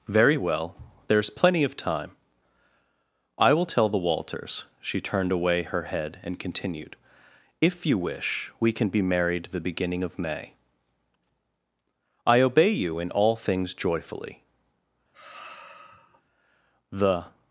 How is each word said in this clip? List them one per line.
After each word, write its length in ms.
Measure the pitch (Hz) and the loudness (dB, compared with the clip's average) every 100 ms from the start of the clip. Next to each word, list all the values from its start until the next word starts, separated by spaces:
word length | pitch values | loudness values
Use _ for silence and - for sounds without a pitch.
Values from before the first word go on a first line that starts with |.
| - | 2
"Very 280 | 104 123 | 4 4
well; 400 | 151 87 78 85 - - _ _ | 2 -2 -2 -4 -10 -20 _ _
there 120 | 107 | 2
is 100 | 104 | 2
plenty 340 | - 180 175 | 2 2 4
of 140 | 139 - | -2 -2
time. 380 | - 78 87 _ _ _ _ _ _ _ _ _ _ _ _ - | -4 -4 -6 _ _ _ _ _ _ _ _ _ _ _ _ 2
I 160 | 110 | 4
will 140 | 156 175 | 4 2
tell 200 | - 110 | 2 2
the 140 | 101 | 2
Walters." 640 | 87 80 80 - - - - _ | 0 -2 -4 -10 -8 -12 -14 _
She 200 | - 98 | -6 -6
turned 320 | - 101 92 | -2 -2 0
away 300 | 90 87 87 | 0 2 0
her 220 | 82 90 | -2 -6
head 380 | 82 87 78 - | -4 -4 -6 -8
and 180 | - 90 | -10 -8
continued: 560 | 92 - 101 78 76 - _ _ _ _ _ _ | -8 -6 -6 -8 -12 -20 _ _ _ _ _ _
"If 260 | 165 180 160 | 0 0 0
you 120 | 107 | 0
wish, 520 | 85 69 - - - _ | 0 -4 -6 -6 -10 _
we 120 | 117 | 0
can 160 | 110 107 | 2 0
be 140 | 104 | 2
married 480 | 92 90 87 87 87 | 2 2 2 -2 -4
the 80 | 92 | -6
beginning 420 | 90 82 90 90 | -6 -4 -4 -2
of 160 | 90 - | -4 -6
May." 360 | 82 73 - _ _ _ _ _ _ _ _ _ _ _ _ _ _ _ _ _ - | -6 -6 -12 _ _ _ _ _ _ _ _ _ _ _ _ _ _ _ _ _ 4
"I 140 | 120 | 4
obey 300 | 131 123 190 | 6 4 4
you 280 | 185 87 80 | 2 -2 -2
in 140 | 87 | -4
all 240 | 101 107 113 | 2 2 2
things 380 | - 92 90 | -2 -2 -2
joyfully." 720 | - 92 82 - - - - _ _ _ _ _ _ _ _ - - - - - - - - _ _ _ _ _ _ _ _ _ | -4 -2 -2 -6 -12 -12 -16 _ _ _ _ _ _ _ _ -20 -20 -20 -20 -20 -20 -20 -20 _ _ _ _ _ _ _ _ _
"The 380 | 98 98 87 87 _ _ | 0 2 2 -4 _ _